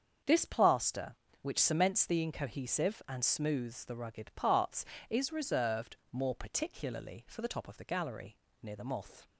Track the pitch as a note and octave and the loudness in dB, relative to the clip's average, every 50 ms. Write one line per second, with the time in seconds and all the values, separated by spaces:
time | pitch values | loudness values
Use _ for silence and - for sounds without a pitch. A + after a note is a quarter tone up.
0 | _ _ _ _ _ - D#4+ E4+ - - - - G#3+ F3 C#3 A#2+ - - - G2+ | _ _ _ _ _ 4 4 4 4 -2 4 8 8 8 8 6 2 -2 -2 -2
1 | - - A#2+ _ _ _ - _ - C#3 - - - - D#3 D#3+ F3+ G3 F#3+ - | -6 -6 -10 _ _ _ -20 _ -4 -2 2 2 4 4 6 4 4 4 4 2
2 | - - F3 E3 D#3+ D#3+ - - D3 A#2+ - C#3+ B2+ A#2+ - - D3+ G3 A3 - | 2 2 2 2 2 0 -2 -4 -6 -4 -4 -6 -4 -2 0 0 0 0 0 -4
3 | - - C3 B2+ A#2+ - - - D3 D3+ D3+ C3 A#2+ A#2 A#2 - - - B2 A#2 | -10 -8 -4 0 0 0 0 2 2 2 2 2 0 -4 -8 -10 -10 -8 -8 -6
4 | A#2 A#2 - - A2 - _ - - A3+ F3 A#2+ G#2 - - - - - - - | -6 -8 -6 -8 -10 -10 _ -2 2 4 6 4 4 2 -4 -10 -10 -10 -12 -16
5 | - - - B3 C4+ - D#4+ D#4 C4+ - D#3+ C3 A#2+ A2+ A2+ A2+ A2+ - - _ | -6 -2 -2 -2 -2 -2 -4 -4 -2 0 0 2 2 2 0 -2 -4 -8 -16 _
6 | _ _ - B2+ C3+ C3 A#2+ _ - - - - D#4 - - - - C3 A#2 A2+ | _ _ -4 -2 0 0 -2 _ -6 -6 -2 -4 -4 -4 -4 -6 -6 -4 -4 -6
7 | A2 G#2+ - G#2 - - - - A3 A#3 - - - - G#2 - G#2+ - F3 F#3 | -8 -8 -12 -12 -14 -12 -8 -6 -6 -4 -4 -6 -6 -6 -14 -14 -6 -4 -4 -2
8 | E3+ C3+ A2 A2 - - - _ _ _ _ _ - G#2+ G#2 A2 A#2 C3 C3+ G#2+ | -2 -4 -6 -8 -10 -12 -16 _ _ _ _ _ -10 -10 -8 -6 -4 -4 -4 -4
9 | F2+ - - - - _ _ | -4 -10 -18 -20 -20 _ _